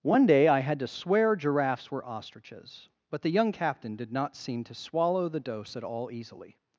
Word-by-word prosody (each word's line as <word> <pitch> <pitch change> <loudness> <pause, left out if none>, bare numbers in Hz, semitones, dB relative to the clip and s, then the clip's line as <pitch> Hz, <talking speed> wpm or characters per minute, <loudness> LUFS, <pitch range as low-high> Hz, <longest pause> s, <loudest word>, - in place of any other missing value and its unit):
One 265 +3 +6
day 145 - +8
I 135 - +5
had 150 +2 -2
to 125 - -4
swear 215 - +2
giraffes 145 - -1
were 135 -1 -6
ostriches, 110 -4 -14 0.2
but 150 - -6
the 165 - 0
young 215 +5 +3
captain 135 - -4
did 120 +1 -10
not 135 +1 -2
seem 125 -3 -7
to 120 - -18
swallow 170 +7 0
the 155 -2 -6
dose 110 +2 -9
at 120 - -9
all 115 +2 -7
easily. 115 -1 -14
140 Hz, 205 wpm, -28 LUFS, 120-170 Hz, 0.2 s, day